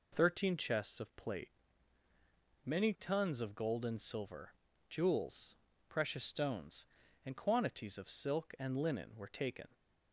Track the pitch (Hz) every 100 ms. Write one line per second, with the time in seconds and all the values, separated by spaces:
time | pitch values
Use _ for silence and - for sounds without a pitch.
0 | _ - 170 - 196 175 - 110 104 -
1 | 113 - - 92 - _ _ _ _ _
2 | _ _ _ _ _ _ 123 165 220 202
3 | - 196 196 127 110 104 110 117 117 113
4 | - 113 101 78 - - _ _ _ -
5 | 185 135 71 - - - _ _ _ -
6 | 151 135 - - 143 107 73 - - -
7 | - _ 135 135 - 240 151 - 107 98
8 | 92 - 139 151 - - 131 131 160 120
9 | 67 110 98 - 135 - - _ _ _
10 | _